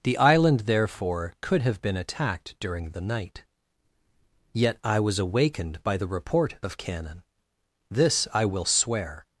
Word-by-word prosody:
The 125 0 +1
island 155 -2 +7
therefore 95 -6 -1
could 185 - +1
have 120 -7 -1
been 100 -3 -2
attacked 90 - -5
during 85 -2 -6
the 85 - -10
night. 105 -1 -6 1.1
Yet 115 0 +2
I 105 -1 +1
was 105 -1 +1
awakened 95 - -1
by 100 -3 0
the 100 - -4
report 120 - -1
of 100 - -7
cannon, 85 -1 -9 0.7
this - - +4
I 110 0 +2
will 95 -3 -2
swear. - - +1
100 Hz, 145 wpm, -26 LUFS, 90-120 Hz, 1.1 s, island